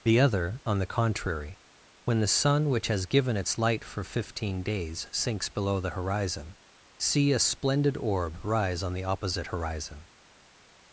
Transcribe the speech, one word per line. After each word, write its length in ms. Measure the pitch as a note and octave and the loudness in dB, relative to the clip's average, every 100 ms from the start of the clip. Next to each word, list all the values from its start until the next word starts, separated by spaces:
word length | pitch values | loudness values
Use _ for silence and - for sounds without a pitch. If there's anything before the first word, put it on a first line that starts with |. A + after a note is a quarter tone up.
The 160 | A#2 A#2 | 6 6
other, 420 | C3+ G#2 F2 B2 | 6 4 0 -2
on 140 | - G2 | -2 0
the 80 | F#2+ | 0
contrary, 720 | - A2+ G#2 - D#2+ D2+ - - - - - - | 2 2 0 -2 -4 -6 -12 -20 -20 -20 -8 0
when 140 | A2+ | 2
the 140 | G#2 | 4
sun 360 | - D3 D3 D3+ | 4 4 4 2
which 160 | A#2+ - | 0 0
has 220 | G#2 F2+ | -2 2
given 280 | C3+ B2+ G#2+ | 2 2 -2
its 220 | F#2+ - | -2 0
light 260 | A2+ A2+ | 0 0
for 200 | - - | -4 -10
fifteen 580 | F#2+ A#2+ G#2+ - G#2 F#2 | -4 -4 -6 -4 -4 -2
days 460 | F#2 G#2+ E2 E2 - | -2 -4 -4 -8 -8
sinks 380 | - - G#2+ - | -4 -2 -2 -4
below 300 | - G2 G2 | -2 0 0
the 100 | F2+ | -2
horizon, 680 | F#2 F2+ G2+ G2 - D#2 - - - - - | -2 -2 0 -2 -4 -10 -16 -20 -20 -20 -6
see 320 | - C#3+ C#3+ | -2 2 4
a 80 | C3 | 4
splendid 580 | - - C3+ C#3+ C#3+ C3+ | 0 0 0 2 2 0
orb 400 | A2+ F#2+ E2+ E2 | 0 0 0 -4
rise 400 | G2+ A2 F#2+ F2 | -2 0 0 -2
on 100 | F#2 | -2
the 100 | F2+ | -2
opposite 440 | F#2 F#2+ G2+ F2 D#2+ | -2 -2 -2 -4 -4
horizon. 600 | F2 E2 D#2 - D2 - - - - - - - - - | -4 -4 -6 -8 -14 -18 -20 -20 -20 -20 -20 -20 -20 -20